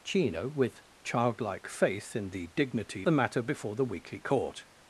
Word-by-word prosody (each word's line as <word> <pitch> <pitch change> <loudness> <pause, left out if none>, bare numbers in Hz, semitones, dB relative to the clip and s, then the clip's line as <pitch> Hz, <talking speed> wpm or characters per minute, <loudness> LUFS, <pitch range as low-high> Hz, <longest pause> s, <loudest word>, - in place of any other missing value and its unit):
Chino, 185 - +2
with 130 -5 0 0.2
childlike 120 -1 0
faith - - +1
in 100 - -3
the 90 -3 -6
dignity 110 - -1
the - - +5
matter 135 -3 +4
before 115 -5 -3
the 135 - +3
weekly 85 -10 -7
court. - - 0
120 Hz, 160 wpm, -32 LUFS, 105-135 Hz, 0.2 s, the